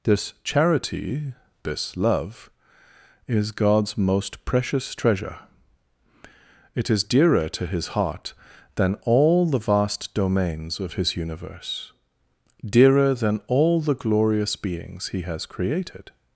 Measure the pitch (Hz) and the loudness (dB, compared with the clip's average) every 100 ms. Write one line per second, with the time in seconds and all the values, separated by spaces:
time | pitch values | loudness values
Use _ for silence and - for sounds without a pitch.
0 | - 104 - _ - 143 170 156 - 82 | 2 2 0 _ -2 0 2 0 -2 -6
1 | 80 143 147 - _ _ - 73 - - | -6 -6 -6 -10 _ _ -8 -6 -8 -2
2 | 107 85 82 120 - _ _ _ _ _ | 0 0 -4 -14 -20 _ _ _ _ _
3 | _ _ - 113 104 - 104 107 104 - | _ _ -2 -2 -2 0 2 2 0 -2
4 | 95 98 - - - 127 123 139 - - | 0 0 -2 -10 -2 -2 0 -4 -6 -2
5 | 120 98 - - - _ _ _ _ _ | 0 0 -4 -12 -20 _ _ _ _ _
6 | _ _ - - _ _ _ - 117 107 | _ _ -20 -20 _ _ _ -6 0 0
7 | - 127 170 107 80 - 85 87 - 107 | 2 4 4 4 0 -4 -4 -4 -2 -2
8 | 90 78 - - - - _ - 95 101 | -2 -4 -14 -20 -20 -20 _ 0 0 0
9 | - 120 156 175 175 131 107 104 104 - | 2 4 4 4 2 0 2 2 2 -4
10 | - - 95 95 90 78 80 - 90 - | -6 0 2 2 0 -4 -8 -6 -6 -2
11 | 87 - 82 80 85 85 - - - _ | -4 -2 -6 -8 -12 -12 -12 -12 -12 _
12 | _ _ _ _ _ _ 107 117 135 139 | _ _ _ _ _ _ 0 6 6 6
13 | 139 127 110 107 - 127 165 170 151 131 | 2 2 0 -2 0 2 2 2 0 -2
14 | 113 107 110 107 104 - 98 85 87 90 | 0 2 2 2 -2 -4 -6 -6 -8 -12
15 | - 95 87 82 - - 95 160 180 - | -8 -6 -6 -8 -8 -4 -2 -2 -6 -12
16 | - _ _ | -20 _ _